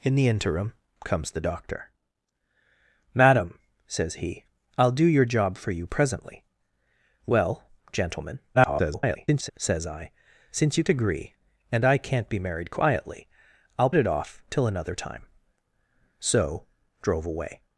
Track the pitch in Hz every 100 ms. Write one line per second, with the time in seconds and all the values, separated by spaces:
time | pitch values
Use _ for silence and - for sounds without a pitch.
0 | 135 139 127 107 92 80 104 - _ _
1 | - 90 76 80 82 82 - - - _
2 | _ _ _ _ _ _ _ _ _ _
3 | _ - 131 127 87 - _ _ _ -
4 | 80 - - - _ _ _ - 127 127
5 | 170 147 120 117 98 101 - 85 87 -
6 | 143 - - - _ _ _ _ _ _
7 | _ _ - 117 87 - _ - _ -
8 | 87 - 76 131 _ 127 - - 80 95
9 | 127 - - 147 - - - 85 82 78
10 | 80 _ _ _ _ - 151 165 160 143
11 | 107 76 - _ _ _ _ 117 127 139
12 | - 127 110 95 92 82 85 - 156 113
13 | - - - _ _ _ _ - 131 170
14 | 104 80 - - _ - 120 92 80 90
15 | - - - _ _ _ _ _ _ _
16 | _ _ - 123 76 76 _ _ _ _
17 | - 80 82 80 80 - _